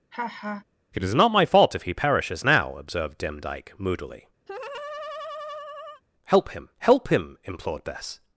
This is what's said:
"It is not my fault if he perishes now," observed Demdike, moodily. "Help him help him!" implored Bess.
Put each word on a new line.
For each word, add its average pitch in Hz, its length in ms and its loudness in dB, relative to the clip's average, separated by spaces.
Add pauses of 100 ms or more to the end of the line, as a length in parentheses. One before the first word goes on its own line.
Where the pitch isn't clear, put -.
(920)
"It - 100 -2
is 95 120 0
not 214 160 6
my 196 160 4
fault - 280 6
if 104 80 -4
he - 120 -4
perishes 98 500 0
now," 85 320 4
observed 76 400 -6
Demdike, 73 600 -8
moodily. 80 480 -4 (2000)
"Help - 280 2
him - 260 -14
help - 300 4
him!" 76 360 0
implored 90 400 -6
Bess. - 360 -12 (160)